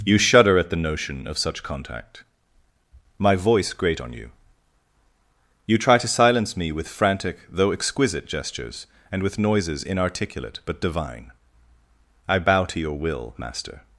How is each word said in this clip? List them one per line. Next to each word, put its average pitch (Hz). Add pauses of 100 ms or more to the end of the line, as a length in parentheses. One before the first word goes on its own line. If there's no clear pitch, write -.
You 101
shudder 101
at 87
the -
notion 78
of 78
such -
contact. - (960)
My 98
voice 95
grate 82
on 62
you. 57 (1400)
You 110
try 120
to 117
silence 120
me 82
with 80
frantic 95 (100)
though 92
exquisite 92
gestures, - (260)
and 95
with 95
noises 98
inarticulate 92
but -
divine. 67 (960)
I 95
bow 95
to -
your 76
will, 69
master. - (160)